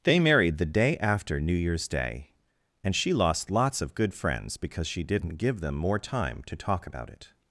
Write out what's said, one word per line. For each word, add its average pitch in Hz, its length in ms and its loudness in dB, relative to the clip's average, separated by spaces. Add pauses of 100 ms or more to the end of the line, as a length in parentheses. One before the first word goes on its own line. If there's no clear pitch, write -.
They 170 160 6
married 127 380 6
the 87 80 2
day 107 320 2
after 104 420 0
New 80 140 2
Year's 85 340 0
Day, 64 440 -4 (520)
and 95 120 0
she - 180 0
lost 90 380 2
lots 123 300 0
of 76 120 -6
good 107 220 0
friends 58 420 -4
because 82 300 -6
she - 160 -6
didn't 82 320 -4
give 107 260 -2
them 71 140 -4
more 92 240 0
time 87 480 -6
to - 80 -10
talk - 320 -4
about 62 220 -12
it. - 200 -20 (200)